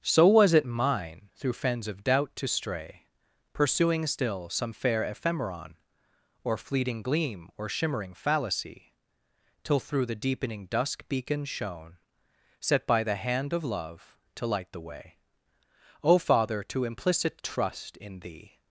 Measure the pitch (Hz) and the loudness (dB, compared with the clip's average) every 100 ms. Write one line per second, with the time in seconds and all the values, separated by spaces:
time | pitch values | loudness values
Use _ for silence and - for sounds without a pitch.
0 | - - 175 220 202 160 127 120 135 117 | 4 6 8 8 8 6 4 0 0 0
1 | 82 85 - _ 131 117 131 123 107 98 | -4 -12 -20 _ -4 -2 -2 -2 -6 -4
2 | 113 135 147 - 127 - - 87 82 - | 0 2 0 -6 -4 -4 -4 -6 -8 -16
3 | _ _ _ _ _ - 147 - 170 165 | _ _ _ _ _ 0 0 2 2 2
4 | 156 - 120 98 87 - 117 110 123 113 | -2 -2 -2 -2 -6 -4 -4 -2 0 0
5 | 95 107 170 170 107 87 82 82 _ _ | -2 -2 -4 -2 -4 -6 -12 -18 _ _
6 | _ _ _ _ 123 110 - 135 123 113 | _ _ _ _ -4 -4 -2 -2 0 -4
7 | 107 156 151 95 82 - 107 - 160 127 | -2 0 0 -6 -12 -10 -6 -2 -2 -2
8 | 95 90 147 156 113 - 85 - _ _ | -6 -4 0 0 0 -4 -6 -16 _ _
9 | _ _ _ _ _ _ - 143 - 143 | _ _ _ _ _ _ 0 0 0 -2
10 | 120 110 131 131 123 107 92 113 139 - | -2 -2 -2 -2 -4 -6 -2 -2 -2 -6
11 | - 131 - 147 139 - 104 85 80 90 | -4 -4 -2 -4 -4 -6 -6 -6 -14 -20
12 | _ _ _ _ _ _ - 143 - 113 | _ _ _ _ _ _ 0 0 4 2
13 | 110 101 117 127 143 170 156 95 80 85 | 2 -2 -2 -2 -2 -4 -2 -4 -6 -12
14 | - _ _ - 120 101 92 87 80 73 | -20 _ _ -6 -2 -2 -4 -10 -10 -12
15 | 85 _ _ _ _ _ _ _ - - | -14 _ _ _ _ _ _ _ -20 -2
16 | 147 175 - 123 110 107 - 131 120 117 | 6 6 6 4 4 -2 -2 -2 -2 0
17 | 180 175 160 - - - 98 - - - | 0 2 -2 -4 -6 0 -2 -2 -16 -14
18 | 104 92 87 80 87 _ _ | -12 -10 -10 -12 -18 _ _